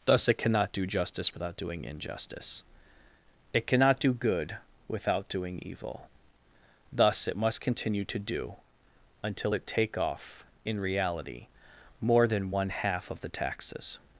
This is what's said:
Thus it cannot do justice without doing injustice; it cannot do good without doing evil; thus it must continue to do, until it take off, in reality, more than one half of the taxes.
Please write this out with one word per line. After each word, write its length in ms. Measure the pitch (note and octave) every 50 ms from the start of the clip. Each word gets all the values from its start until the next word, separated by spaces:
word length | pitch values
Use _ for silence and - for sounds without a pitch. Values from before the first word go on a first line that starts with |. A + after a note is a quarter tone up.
| _
Thus 220 | - B2+ B2 -
it 100 | - A#2
cannot 360 | - - A#2 A2 G#2+ G2+ - -
do 120 | G2 F#2+
justice 480 | F#2 G2+ F#2+ F2 - - - F2+ - -
without 240 | - F2+ F2 F2
doing 260 | - - E2+ E2+ E2+ A#1
injustice; 800 | A#1+ D2+ D2+ - - - - - - - - - - - - - - - - - - - - - - _ _ _ - _ _ _ _ -
it 140 | A#2+ -
cannot 320 | - C3 B2+ C3+ C3+ C3+ -
do 140 | - C3+ B2+
good 420 | A#2+ - A2+ F#2+ E2+ D#2 E2 G#2 - - _ - _ - -
without 400 | - G2+ - G#2 F#2 F#2+ G2 -
doing 300 | - F#2+ F2+ F2+ F#2 -
evil; 480 | - F2+ F2+ - - - - - - - _ - _ - _ _ _ _ _ - _ _ _ _ _ -
thus 360 | - A#2 A2 G#2+ - - -
it 100 | - -
must 240 | G2 A2 A2+ A2+ -
continue 420 | - C3 A#2+ - - A2 G#2 G2+ G2+
to 120 | - -
do, 380 | G#2 G2+ - F2 D2 B1+ - G2+ - _ _ _ _ _ _ _ _ - _ _ _ -
until 320 | G#2+ G2 - - G#2+ G#2+
it 140 | F#2 -
take 300 | - - - A2 G#2+ -
off, 480 | F#2 E2+ D#2 C#2+ - - - - - - - _ _ _
in 140 | A2 A2 G#2
reality, 680 | G2 F#2+ F#2+ G2 F#2+ F2+ E2+ E2 D2 C#2 A#1+ A#1+ - - _ - - - - - - - - -
more 280 | G#2 A#2 A#2+ A#2+ A#2+ A2
than 240 | A2 G2+ G2 F#2+
one 180 | F#2+ G2 G2 F#2+
half 420 | - - - G2+ F2+ F2+ - -
of 120 | F2+ -
the 80 | - -
taxes. 680 | - - - C2+ - - - - - - - - - - - - _